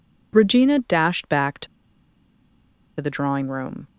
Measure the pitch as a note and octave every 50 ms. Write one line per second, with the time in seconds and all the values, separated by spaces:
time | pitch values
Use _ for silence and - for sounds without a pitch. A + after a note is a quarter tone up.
0 | _ _ _ _ _ _ - A3 A3 G3+ - B3 C4 C4+ D4 C#4+ B3 - F#3 E3
1 | D#3+ E3+ F3+ - - _ D3+ C#3+ C#3 C#3+ - - - - _ _ _ _ _ _
2 | _ _ _ _ _ _ _ _ _ _ _ _ _ _ _ _ _ _ _ -
3 | C#3+ C#3+ C3+ - C#3+ C#3 C#3 C#3 C3+ C3+ C3+ C3+ C3 C#3+ - - C#3+ _ _